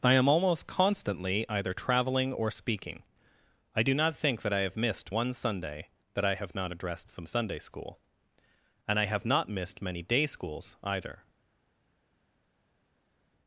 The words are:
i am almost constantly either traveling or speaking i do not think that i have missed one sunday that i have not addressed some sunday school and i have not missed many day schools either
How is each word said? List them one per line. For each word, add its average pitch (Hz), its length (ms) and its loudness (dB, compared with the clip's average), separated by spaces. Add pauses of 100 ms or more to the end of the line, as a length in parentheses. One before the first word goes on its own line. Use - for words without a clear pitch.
i 127 100 8
am 131 140 8
almost 170 380 4
constantly 107 800 0
either 95 280 -2
traveling 131 580 2
or 110 160 0
speaking - 540 -4 (720)
i 113 80 2
do 131 100 4
not 156 220 0
think 131 260 0
that 104 120 0
i 98 80 2
have 95 140 -2
missed 110 380 -2
one 120 220 0
sunday 82 540 -4 (260)
that 101 100 0
i 98 100 2
have 95 200 -6
not 92 180 -2
addressed 87 380 -6
some 85 160 -10
sunday 101 320 -2
school - 420 -12 (880)
and 104 100 2
i 107 60 2
have 104 220 -2
not 143 240 2
missed 95 320 -4
many 90 200 -4
day 131 240 0
schools 78 560 -8
either - 420 -4 (2250)